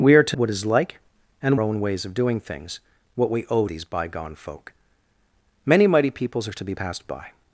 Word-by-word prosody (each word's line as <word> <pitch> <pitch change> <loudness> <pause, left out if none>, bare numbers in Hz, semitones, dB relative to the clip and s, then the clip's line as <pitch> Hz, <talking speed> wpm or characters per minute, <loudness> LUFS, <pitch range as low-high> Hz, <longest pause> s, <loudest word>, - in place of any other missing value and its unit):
We 140 +3 +9
are 150 - +10
to - - -3
what 120 -2 0
is 105 -1 -3
like 110 +1 +1 0.4
and 135 0 +3
own 110 -1 -1
ways 100 -3 -2
of 95 -2 -11
doing 120 -2 0
things; - - -10 0.4
what 120 -2 +1
we 115 0 -1
owe 115 -2 +2
these 80 -4 -8
bygone 85 -2 -7
folk. - - -15 0.9
Many 175 +8 +7
mighty 150 -6 +5
peoples 120 -3 -5
are 105 - -10
to - - -8
be 95 0 -6
passed 95 -2 -7
by. - - -11
110 Hz, 205 wpm, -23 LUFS, 95-125 Hz, 0.9 s, are